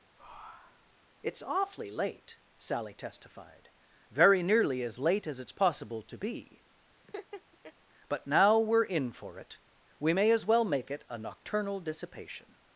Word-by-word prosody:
"It's - - -1
awfully 390 +1 -3
late!" - - -6 0.2
Sally - - -3
testified. - - -13 0.4
"Very 195 -2 +7
nearly 175 - +2
as 120 -1 -4
late 165 +6 +1
as 145 -4 -4
it's 130 - -6
possible 145 - 0
to 110 - -10
be. 220 +4 -9 1.4
But - - -5
now 210 +3 +6
we're 225 +1 +3
in 145 - -2
for - - -13
it, - - -15 0.4
we 155 +2 +2
may 200 +5 +4
as 225 -1 +4
well 230 +2 +4
make 140 - -2
it 145 - -7
a 120 - -7
nocturnal 200 - -4
dissipation. 155 -3 -6
185 Hz, 135 wpm, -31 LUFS, 140-220 Hz, 1.4 s, Very